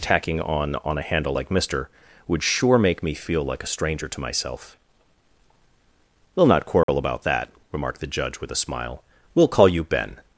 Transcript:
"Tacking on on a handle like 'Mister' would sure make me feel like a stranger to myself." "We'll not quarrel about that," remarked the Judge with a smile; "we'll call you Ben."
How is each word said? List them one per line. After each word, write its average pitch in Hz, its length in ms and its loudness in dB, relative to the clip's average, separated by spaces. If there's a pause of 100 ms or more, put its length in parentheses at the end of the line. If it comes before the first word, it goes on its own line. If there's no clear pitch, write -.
"Tacking 82 400 0
on 73 420 -2
on 76 140 -2
a 71 100 -6
handle 73 280 -2
like 67 180 -4
'Mister' 85 380 -2 (400)
would 82 120 -2
sure 123 380 2
make 92 240 2
me 78 120 -4
feel 80 280 -2
like 67 220 -6
a - 80 -6
stranger 78 340 -4
to - 140 -10
myself." - 560 -8 (1600)
"We'll 180 100 8
not 85 180 4
quarrel 78 340 2
about 69 260 -4
that," 62 240 -2 (240)
remarked 67 260 -6
the 78 80 -8
Judge 67 320 -6
with - 140 -10
a - 100 -2
smile; 62 400 -8 (320)
"we'll - 140 6
call 101 180 8
you 85 160 2
Ben." 53 380 -4 (160)